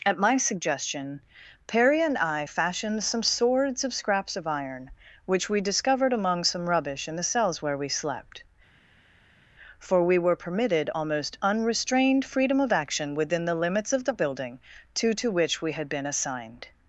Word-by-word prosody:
At 200 0 +2
my 210 +6 +4
suggestion 145 - -2 0.5
Perry 255 +8 +5
and 305 -5 +1
I 150 -5 -1
fashioned 205 +8 -2
some 230 +4 0
swords 255 +4 +2
of 260 -2 -3
scraps 195 -2 -1
of 170 -4 -8
iron 135 -3 -6 0.3
which 185 +1 0
we 210 0 +2
discovered 260 +7 +2
among 180 -6 0
some 175 -1 +1
rubbish 145 -5 -1
in 160 0 -8
the 175 0 -1
cells 210 -11 +1
where 145 -2 -2
we 140 0 -6
slept, 475 - -5 1.4
for 180 -2 +2
we 180 +1 +4
were 175 0 +2
permitted 175 -2 -1
almost 150 -2 -3
unrestrained 255 +6 +2
freedom 270 0 +1
of 275 - +1
action 150 -3 0
within 165 +3 -1
the 170 - 0
limits 195 +9 -1
of 255 -1 0
the 275 - 0
building 130 - -4 0.4
to 225 -1 +2
to 235 +3 -1
which 170 -6 +1
we 160 -2 -3
had 155 -3 -7
been 145 -2 -4
assigned. 125 -5 -4
180 Hz, 165 wpm, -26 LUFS, 150-230 Hz, 1.4 s, Perry